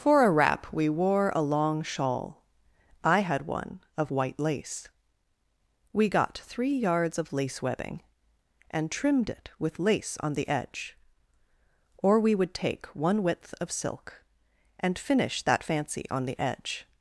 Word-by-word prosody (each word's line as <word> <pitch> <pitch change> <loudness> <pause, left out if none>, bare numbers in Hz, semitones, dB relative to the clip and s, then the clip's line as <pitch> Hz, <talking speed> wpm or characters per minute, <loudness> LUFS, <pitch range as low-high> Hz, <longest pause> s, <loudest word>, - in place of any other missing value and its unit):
For 290 -2 +8
a 220 - +7
wrap 150 -3 +4
we 155 -1 +2
wore 195 +5 +3
a 160 - +3
long 155 +1 +1
shawl. 135 -5 -3 0.6
I 165 +4 +6
had 170 -9 -1
one 210 -4 -7
of 155 -2 -2
white 135 0 -2
lace. 150 -3 -3 1.0
We 215 +1 +4
got 185 -3 +1
three 260 +3 -3
yards 170 - +1
of 160 -2 -4
lace 135 -1 -3
webbing - - -5 0.7
and 160 0 -2
trimmed 275 - +2
it - - -10
with 160 +2 -3
lace 195 +3 +1
on 150 -1 -2
the 145 -2 -2
edge. - - -4 1.0
Or 200 +3 +6
we 220 -1 +5
would 185 -5 +1
take - - -3
one 180 +8 +2
width 170 -1 -2
of - - -5
silk - - -6 0.6
and 185 0 0
finish 275 -4 +1
that - - +3
fancy 150 -2 -3
on 130 0 -2
the 130 - -6
edge. - - -4
170 Hz, 155 wpm, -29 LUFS, 150-205 Hz, 1.0 s, For